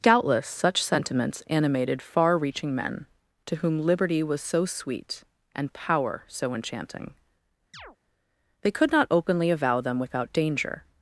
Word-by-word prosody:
Doubtless 235 +1 +5
such 180 +2 +2
sentiments 130 -5 -1
animated 140 -5 +1
far 165 +1 +3
reaching 145 -2 -2
men, 130 - -4 0.4
to 170 - -4
whom 160 -1 0
liberty 170 0 +2
was 145 -2 -2
so 170 +3 0
sweet, 185 - -6 0.3
and 140 0 -5
power - - -1
so 125 -2 -4
enchanting. 115 - -9 1.5
They 205 - +2
could 315 +5 +3
not 305 -3 +5
openly 170 0 +3
avow 130 -7 +2
them 125 0 -2
without 125 -1 -4
danger 155 - -1
155 Hz, 135 wpm, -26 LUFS, 130-175 Hz, 1.5 s, Doubtless